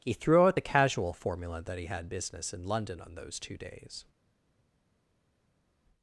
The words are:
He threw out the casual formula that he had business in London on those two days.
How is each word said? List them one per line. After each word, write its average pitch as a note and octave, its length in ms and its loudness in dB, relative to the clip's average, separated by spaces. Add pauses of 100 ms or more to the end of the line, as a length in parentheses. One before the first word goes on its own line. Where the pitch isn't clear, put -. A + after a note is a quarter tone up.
He A#2 100 0
threw E3+ 340 6
out F#3 100 4
the D3 60 2
casual B2+ 520 4
formula F2 480 -6
that F2+ 180 -8
he E2+ 80 -8
had E2+ 240 -6
business F2 440 -6
in F2+ 120 -10
London G#2 360 -2
on - 140 -16
those - 260 -12
two - 160 -10
days. - 480 -14 (2000)